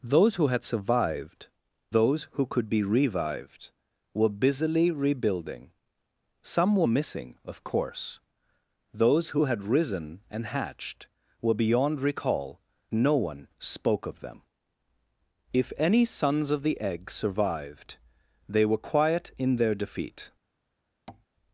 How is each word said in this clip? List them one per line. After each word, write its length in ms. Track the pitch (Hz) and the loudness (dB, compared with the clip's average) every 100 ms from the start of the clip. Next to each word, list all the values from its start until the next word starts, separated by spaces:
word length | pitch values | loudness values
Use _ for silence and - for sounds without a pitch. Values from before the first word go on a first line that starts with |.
Those 320 | 117 147 220 | 4 6 6
who 120 | 190 143 | 4 0
had 160 | 123 | 0
survived 840 | - 113 98 123 90 76 78 _ - _ _ _ _ | -2 -4 0 2 2 -2 -8 _ -20 _ _ _ _
those 360 | 110 113 151 - | 2 4 2 -4
who 160 | - 131 | -4 0
could 220 | - 110 | 0 0
be 120 | 107 | 0
revived 880 | 101 117 139 92 78 69 67 - - _ _ _ _ | 2 2 0 -2 -4 -6 -10 -20 -20 _ _ _ _
were 140 | 107 110 | 0 0
busily 600 | 101 131 135 156 160 175 | 2 0 2 0 2 2
rebuilding. 800 | 151 139 135 110 92 78 64 62 _ _ _ _ _ _ _ | 2 0 2 0 -2 -6 -12 -16 _ _ _ _ _ _ _
Some 340 | - - 185 | -4 0 2
were 120 | 208 | 2
missing, 520 | 151 117 151 - 62 - | 2 2 -2 -8 -10 -14
of 200 | 85 85 | -14 -12
course. 560 | - 107 67 - - - _ _ _ _ _ _ _ | -4 -2 -2 -8 -12 -14 _ _ _ _ _ _ _
Those 360 | 107 113 151 165 | 2 4 4 2
who 160 | 147 139 | -2 0
had 180 | 113 | -2
risen 560 | 98 139 151 92 78 95 _ | 0 0 0 -4 -6 -14 _
and 160 | 113 110 | -8 -6
hatched 600 | - 95 - - - - _ _ _ | -6 -6 -10 -12 -12 -20 _ _ _
were 120 | 113 | -2
beyond 460 | 110 113 117 143 147 | 2 2 4 2 0
recall, 600 | 139 139 135 82 69 - _ _ _ | -2 -2 -2 -2 -4 -12 _ _ _
no 220 | 113 135 | 0 2
one 320 | 147 87 71 69 _ | 2 0 -6 -16 _
spoke 460 | - - 120 104 | -10 -2 0 0
of 160 | - - | -4 -10
them. 220 | 62 55 _ _ _ _ _ _ _ _ _ _ _ | -14 -14 _ _ _ _ _ _ _ _ _ _ _
If 200 | 127 127 - | 0 0 0
any 260 | 160 226 | 2 4
Sons 460 | 240 - 143 151 143 | 2 2 0 0 0
of 100 | 147 | 0
the 180 | 147 - | -2 -2
Egg 300 | 107 85 - | -4 -4 -8
survived, 880 | - 107 95 101 80 73 73 - - _ _ _ _ - | -4 -2 0 0 -2 -8 -14 -20 -20 _ _ _ _ -2
they 200 | 107 107 | 2 4
were 240 | 107 - | 2 0
quiet 420 | 147 156 170 - - | 0 2 0 -4 -2
in 160 | 131 | 0
their 180 | 120 113 | 2 2
defeat. 580 | 101 101 - 69 - - _ _ _ _ _ _ _ - - _ _ _ | 2 -4 -4 -8 -10 -20 _ _ _ _ _ _ _ -20 -20 _ _ _